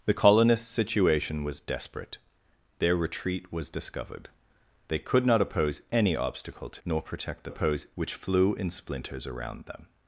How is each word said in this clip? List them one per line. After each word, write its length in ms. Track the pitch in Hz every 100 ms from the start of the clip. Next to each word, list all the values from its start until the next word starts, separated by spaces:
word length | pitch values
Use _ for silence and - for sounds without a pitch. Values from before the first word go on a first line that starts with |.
The 80 | -
colonists' 560 | 104 104 107 117 113 -
situation 720 | - 104 107 90 78 - 76
was 160 | 73 73
desperate. 580 | - 65 - - - - _ _ _ _ _ _
Their 160 | 85
retreat 560 | 87 82 - 95 90 -
was 180 | 82 78
discovered. 600 | 80 - - 58 50 - _ _ _ _ _ -
They 120 | 80
could 260 | - 131
not 160 | 127 117
oppose 400 | 98 90 76 73 _
any 240 | 117 101
obstacle 540 | 71 64 - - - 62
to 140 | -
nor 180 | 87 78
protect 420 | - 82 - 73
the 80 | -
oppose, 400 | - 82 76 - -
which 180 | 82
flew 400 | - - 92 95
in 160 | - 92
splinters 560 | - - 69 - 67 67
around 400 | 60 57 52 -
them. 220 | - - _